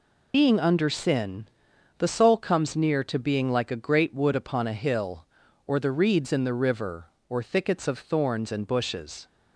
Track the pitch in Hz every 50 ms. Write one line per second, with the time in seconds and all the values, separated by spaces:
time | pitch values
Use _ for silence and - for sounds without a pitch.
0 | _ _ _ _ _ _ - 269 294 269 226 185 139 170 175 165 156 147 - -
1 | - 180 147 123 107 98 92 101 110 _ _ _ _ _ _ _ _ _ _ _
2 | - - - - 226 226 226 220 - - 180 160 156 143 - 151 160 156 147 135
3 | 131 - - 139 113 143 139 135 131 131 123 123 117 - 127 117 - - 147 156
4 | 165 - - 135 143 147 139 131 - - - 123 117 113 107 101 113 143 123 110
5 | 101 92 90 82 - _ _ _ _ _ _ _ _ - 139 143 135 139 131 147
6 | 190 220 208 165 135 - 147 135 131 127 123 120 131 131 123 110 110 92 85 82
7 | 85 _ _ _ _ _ 123 123 117 - - 190 185 - 185 - - 151 127 -
8 | - _ 165 156 147 131 117 110 113 - 113 104 104 - 127 123 117 - - 90
9 | 76 - - - - _ _ _ _ _ _